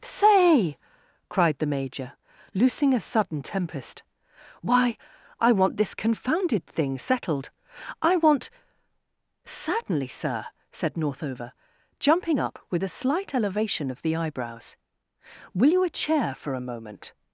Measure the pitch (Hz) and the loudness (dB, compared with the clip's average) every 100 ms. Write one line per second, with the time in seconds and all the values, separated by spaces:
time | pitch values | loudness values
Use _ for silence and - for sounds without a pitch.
0 | - - 415 403 359 294 175 139 _ _ | -12 2 6 6 6 6 4 -4 _ _
1 | _ _ _ - 170 147 151 139 135 - | _ _ _ 2 2 2 -2 0 -4 -8
2 | 131 - _ _ - 185 247 - 277 254 | -12 -14 _ _ -8 2 2 4 2 2
3 | - 226 202 151 - 190 170 143 - - | 0 -2 -2 -4 -4 -4 -4 -6 -10 -14
4 | _ _ _ - - - 180 247 247 214 | _ _ _ -20 -20 -10 0 2 2 -2
5 | - - - _ 233 202 190 - 208 - | -16 -20 -20 _ 2 4 2 2 -2 0
6 | 226 226 - 330 370 202 _ - 139 135 | -2 0 -2 0 0 -2 _ -4 -2 -4
7 | - 254 - 139 - _ _ - - - | -2 -2 0 -4 -6 _ _ -16 -14 -2
8 | 330 359 311 285 - _ _ _ _ _ | 0 4 4 2 -2 _ _ _ _ _
9 | _ _ _ _ - - - 427 - 160 | _ _ _ _ -14 -8 -4 -4 -2 -4
10 | 131 - 143 117 - _ _ - 156 165 | -4 -6 -4 -4 -8 _ _ -6 -4 -2
11 | 151 139 147 123 120 _ _ _ _ _ | -4 -4 -8 -8 -10 _ _ _ _ _
12 | 285 349 339 269 123 - _ 170 180 - | 2 2 2 0 0 -4 _ -4 -2 -2
13 | 254 330 392 262 208 190 220 - 139 123 | -2 -2 -2 -2 -2 -2 -4 -4 -4 -4
14 | 160 160 160 139 120 117 - - _ _ | -4 -2 -4 -4 -8 -8 -12 -12 _ _
15 | _ _ - - - 175 269 359 370 - | _ _ -20 -20 -8 2 4 4 2 -2
16 | - 311 165 131 151 131 127 117 110 104 | 0 0 0 -4 -6 -4 -6 -8 -10 -12
17 | - _ _ | -14 _ _